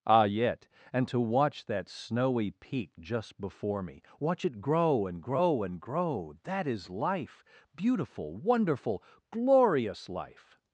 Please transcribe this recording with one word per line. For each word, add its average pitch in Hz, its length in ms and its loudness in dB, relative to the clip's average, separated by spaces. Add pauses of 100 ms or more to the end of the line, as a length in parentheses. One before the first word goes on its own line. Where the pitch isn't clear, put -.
Ah 110 180 8
yet, 104 440 0 (240)
and 123 180 0
to 127 100 0
watch 123 460 0
that 98 220 -4
snowy 120 640 -2
peak 98 500 -8
just 104 400 -8
before 98 440 -4
me, 78 180 -12 (180)
watch 165 280 -2
it 117 160 -4
grow 143 440 2
and 87 160 -6
grow 139 400 0
and 90 160 -4
grow, 110 680 -4
that 190 220 -6
is 110 220 -4
life, 139 560 -6 (320)
beautiful, 156 580 -2
wonderful, 156 720 0 (260)
glorious 226 760 4
life! 82 500 -10 (160)